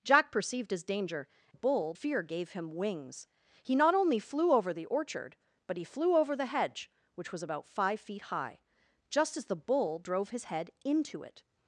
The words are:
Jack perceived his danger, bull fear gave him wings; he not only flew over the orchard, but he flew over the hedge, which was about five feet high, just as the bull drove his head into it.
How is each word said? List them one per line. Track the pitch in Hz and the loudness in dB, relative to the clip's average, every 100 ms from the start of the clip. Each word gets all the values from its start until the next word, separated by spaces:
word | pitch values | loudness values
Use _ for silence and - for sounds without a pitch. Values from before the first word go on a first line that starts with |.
Jack | - 285 302 | 6 4 6
perceived | 220 - 254 214 | -2 -2 -6 -4
his | 180 | -6
danger, | - 202 185 160 135 _ _ | -2 -4 -2 -6 -8 _ _
bull | - 254 269 156 | -2 2 2 0
fear | 170 294 269 | -4 -2 -2
gave | 160 165 170 | -2 -6 -4
him | 196 165 | -6 -8
wings; | 160 208 170 131 - - _ _ _ | -4 -4 -4 -10 -16 -20 _ _ _
he | - 262 | 0 4
not | 311 | 6
only | 381 370 226 | 6 4 2
flew | - 285 339 | 0 0 4
over | 262 185 | 4 4
the | 165 160 | -6 -2
orchard, | 262 311 165 123 _ _ _ - | -2 -2 -8 -10 _ _ _ -8
but | 180 | -6
he | |
flew | 165 - 349 330 | -6 0 4 4
over | 285 277 | 4 0
the | 254 | -2
hedge, | 262 160 - - _ _ - | 0 -2 -4 -16 _ _ -14
which | 175 | -10
was | 175 | -8
about | 165 151 - | -6 -6 -6
five | - 196 214 | 0 0 0
feet | - 202 | -6 -12
high, | - 170 127 - _ _ _ _ _ | -6 -4 -4 -10 _ _ _ _ _
just | 277 311 320 | 0 0 -4
as | - | -6
the | 175 | -6
bull | - 277 180 165 | 0 2 2 -2
drove | 175 185 202 | -2 -2 -2
his | 240 - | -8 -6
head | 165 165 _ | -6 -6 _
into | 277 311 294 160 | 0 0 0 -8
it. | - - _ _ | -12 -18 _ _